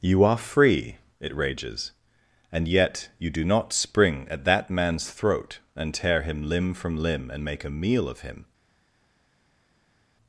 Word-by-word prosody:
'You 95 +2 +6
are 110 +3 +5
free,' 140 +3 +3 0.2
it - - -8
rages, 65 -1 -4 0.6
'and 85 -1 -2
yet 90 +1 +2
you 85 - -4
do 80 -1 -3
not 105 +5 +2
spring 90 -11 +3
at - - -8
that - - +3
man's 85 -3 -1
throat - - -2 0.2
and 75 -1 -5
tear 85 -4 +1
him 75 -2 -6
limb 90 +2 0
from 85 -2 -5
limb 75 -5 -2
and 75 +2 -8
make 75 -1 -6
a 75 - -8
meal 100 - 0
of - - -12
him! - - -14
85 Hz, 160 wpm, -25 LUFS, 75-95 Hz, 0.6 s, You